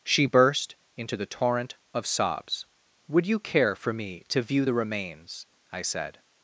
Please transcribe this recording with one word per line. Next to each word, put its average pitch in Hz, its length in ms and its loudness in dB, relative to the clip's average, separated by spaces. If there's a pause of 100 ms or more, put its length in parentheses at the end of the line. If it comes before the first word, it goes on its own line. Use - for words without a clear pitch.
She - 220 2
burst 131 520 4 (220)
into 117 200 -6
the 98 80 -4
torrent 123 500 -2 (180)
of 117 120 -4
sobs. - 600 -2 (420)
"Would 170 180 2
you 214 140 0
care 117 360 2
for - 180 -4
me 98 340 -8
to 135 140 0
view 139 240 0
the 131 100 0
remains?" 101 760 -6 (240)
I 92 100 -8
said. 78 380 -6 (240)